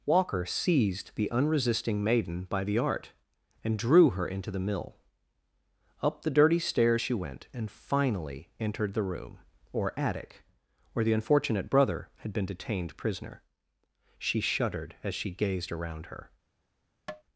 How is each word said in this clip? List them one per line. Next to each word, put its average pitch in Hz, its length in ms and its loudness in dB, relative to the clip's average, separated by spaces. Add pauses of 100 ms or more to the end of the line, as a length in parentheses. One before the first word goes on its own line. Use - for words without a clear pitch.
Walker 156 420 2
seized 110 640 0
the - 160 0
unresisting 120 720 0
maiden 92 420 0
by 98 180 -2
the 104 160 0
art, 127 320 -4 (520)
and 110 140 0
drew 131 340 6
her 90 160 -4
into 95 220 -6
the 95 100 -4
mill. 95 360 -2 (1040)
Up - 240 -2
the 156 80 0
dirty 156 280 6
stairs 117 420 2
she - 160 -2
went, 87 400 -6
and 113 160 -4
finally 92 800 -2 (100)
entered 104 320 -2
the 104 120 0
room, 62 360 -6 (320)
or 101 260 -2
attic, - 460 -4 (480)
where 117 120 0
the 110 100 4
unfortunate 110 560 2
brother 107 480 2
had 104 160 -8
been 98 120 0
detained 90 520 -6
prisoner. - 440 -6 (760)
She - 220 -2
shuddered 90 640 -4
as 98 100 -4
she - 160 -6
gazed 95 400 -2
around 82 380 -6
her. - 240 -14 (1040)